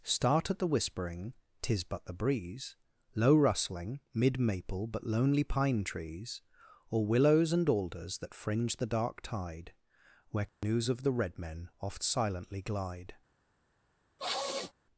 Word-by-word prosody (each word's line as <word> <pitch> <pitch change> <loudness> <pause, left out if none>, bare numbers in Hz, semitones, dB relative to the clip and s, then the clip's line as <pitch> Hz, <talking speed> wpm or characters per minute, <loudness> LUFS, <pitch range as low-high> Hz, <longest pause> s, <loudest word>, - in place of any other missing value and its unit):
Start 160 +5 +3
at 195 - -1
the 185 - +1
whispering, 95 - -2 0.3
'tis 110 -8 0
but 100 +1 -8
the 90 - -9
breeze, 115 +2 -3 0.4
Low 125 +7 +7
rustling, 120 - +2
'mid 130 +3 +3
maple 100 -3 -1
but 110 +2 -6
lonely 130 +6 +3
pine 135 -6 +1
trees, 85 +6 -7 0.5
Or 110 -1 +1
willows 150 +9 +6
and 175 -1 +3
alders 100 - 0
that - - -11
fringe 115 +1 -1
the 125 - -1
dark 115 +1 -2
tide 85 -5 -8 0.6
Where 105 -1 -2
canoes 115 +4 -1
of 130 0 -1
the 140 - +4
red 115 -9 -2
men 85 0 -10
oft 100 0 -7
silently 100 -4 0
glide. 95 -3 -6
110 Hz, 135 wpm, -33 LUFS, 95-130 Hz, 0.6 s, Low